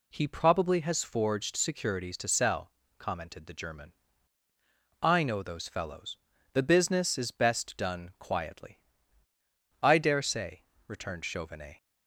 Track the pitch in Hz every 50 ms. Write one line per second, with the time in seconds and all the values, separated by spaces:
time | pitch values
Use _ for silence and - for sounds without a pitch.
0 | _ _ - - 151 143 - - - 160 175 190 180 175 180 175 139 165 170 -
1 | - - - 117 107 107 107 104 - - - - - - 151 - - 117 98 92
2 | 90 90 90 - - 110 - - 123 113 92 76 - _ _ _ _ _ _ _
3 | - 110 92 87 82 80 - 92 78 - 85 - - 82 80 76 76 82 _ _
4 | _ _ _ _ _ _ _ _ _ _ _ _ _ _ _ _ _ _ _ _
5 | - 160 175 175 156 131 110 98 95 90 85 82 - - - 92 82 78 73 80
6 | - - - _ _ _ _ _ _ _ _ 131 131 139 170 180 175 - 190 180
7 | 180 - - - 123 - - _ 120 117 117 - - - - - 101 92 90 87
8 | 87 92 - _ - - 98 87 80 78 82 - - - - _ _ _ _ _
9 | _ _ _ _ _ _ _ _ _ _ _ _ _ _ _ _ - 135 156 165
10 | 151 151 143 143 139 - - 117 95 85 85 - _ _ _ _ _ - 107 -
11 | - 101 92 82 80 - - 87 82 78 82 76 73 73 78 - _ _ _ _
12 | _